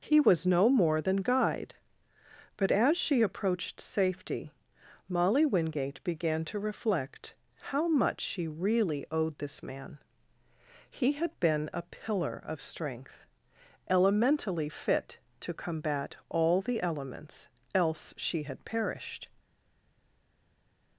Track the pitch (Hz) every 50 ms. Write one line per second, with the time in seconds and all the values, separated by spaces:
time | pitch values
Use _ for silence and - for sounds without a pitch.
0 | - - 302 302 285 220 180 156 - 180 180 175 190 247 277 240 180 156 156 156
1 | 151 185 190 196 185 247 254 262 226 165 143 53 - - - _ _ _ _ _
2 | _ _ _ _ _ - - - - _ _ - 196 185 - 196 226 277 339 -
3 | - - 285 247 226 190 - - - 190 180 175 - - - - - - - 208
4 | 190 185 185 - - - 147 117 151 151 _ _ _ _ _ _ - - - -
5 | _ - 180 175 175 185 226 285 320 285 220 175 160 160 151 147 135 139 139 -
6 | _ 185 170 160 - 160 156 160 160 - - 208 202 214 208 - - 226 190 151
7 | 131 - - - - - - _ _ _ _ _ - - - 285 330 339 320 269
8 | 185 123 - - - - - - 165 160 151 160 175 208 226 233 214 170 151 143
9 | - _ 160 160 160 160 147 - 151 143 - - - - 131 139 135 139 143 -
10 | _ _ _ _ _ _ _ _ _ _ _ _ _ - - - - _ - -
11 | 254 262 285 285 320 339 _ _ - 160 156 151 151 - - 175 - _ - -
12 | - - 214 190 160 120 117 - - - 160 147 - - - - 170 143 123 120
13 | 135 - - - - _ _ _ _ _ _ _ - - - _ _ - 185 180
14 | 185 196 208 208 220 262 302 285 - 208 180 170 151 151 - - - - 170 -
15 | - - - - _ _ _ _ - - 165 - - 175 165 156 147 156 147 139
16 | 143 - - - _ _ - 165 160 165 175 190 190 - 247 - - 175 160 151
17 | 139 135 - - 151 147 - - - - _ _ _ _ - 190 175 160 160 -
18 | - - - - - - - 156 147 139 135 - - - - 226 220 160 - -
19 | - - - - - - _ _ _ _ _ _ _ _ _ _ _ _ _ _
20 | _ _ _ _ _ _ _ _ _ _ _ _ _ _ _ _ _ _ _